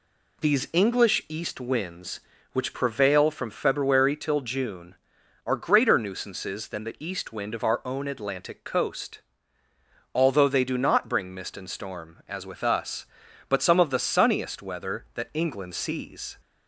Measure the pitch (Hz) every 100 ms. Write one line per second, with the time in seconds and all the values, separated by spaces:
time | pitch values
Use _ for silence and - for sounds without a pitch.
0 | _ _ _ _ 151 139 - 170 214 247
1 | 233 - - 156 165 - 123 123 92 85
2 | 90 - _ _ _ 131 - - 123 110
3 | 139 147 151 - 117 - 143 143 135 135
4 | 135 147 - 147 123 131 123 92 87 -
5 | _ _ _ _ - 123 - 208 240 147
6 | 107 92 101 92 101 101 - 107 107 -
7 | 160 185 - 110 101 113 117 117 127 135
8 | 143 139 101 92 - 107 - 185 120 -
9 | - - _ _ _ _ _ _ _ _
10 | _ 127 131 139 143 135 127 127 135 226
11 | 110 117 92 92 95 - 92 - 98 92
12 | 82 82 - 98 95 87 120 98 - -
13 | - - - - _ 135 - 180 156 131
14 | - - 240 160 82 - 98 90 95 107
15 | - - 117 156 165 101 90 90 - 160
16 | 98 73 - - _ _